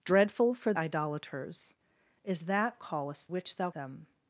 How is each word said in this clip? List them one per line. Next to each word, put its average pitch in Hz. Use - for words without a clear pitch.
Dreadful 208
for 226
idolaters 151
is 175
that 208
callest 143
which 180
thou 180
them. 139